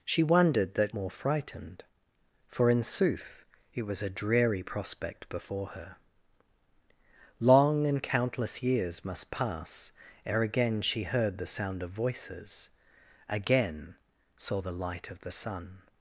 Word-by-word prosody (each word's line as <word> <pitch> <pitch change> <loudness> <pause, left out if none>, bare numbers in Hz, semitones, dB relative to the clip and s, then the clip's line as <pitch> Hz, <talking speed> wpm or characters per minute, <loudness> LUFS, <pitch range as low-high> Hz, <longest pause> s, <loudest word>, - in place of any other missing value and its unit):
She 165 - +3
wondered 160 - +5
that 105 +1 +1
more 95 -3 -4
frightened, 145 +7 -4 0.6
for 120 -1 +3
in 120 -1 +4
sooth - - +1 0.3
it 120 - -3
was 100 -1 -4
a 100 - -3
dreary 105 +1 +2
prospect - - -6
before 100 -1 -6
her: - - -13 1.4
long 140 +5 +7
and 140 -2 +1
countless 125 -1 0
years 115 -10 0
must 90 -5 -4
pass - - -4 0.3
ere 110 +2 +1
again 115 -1 +1
she 110 +1 +1
heard 110 -7 0
the 90 - -6
sound 95 -3 -3
of 90 - -6
voices, 120 +6 -5 0.6
again 105 - 0 0.4
saw 100 -1 -3
the 90 -1 -6
light 90 -1 -7
of - - -14
the - - -9
sun! 95 0 -2
110 Hz, 135 wpm, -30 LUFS, 95-125 Hz, 1.4 s, long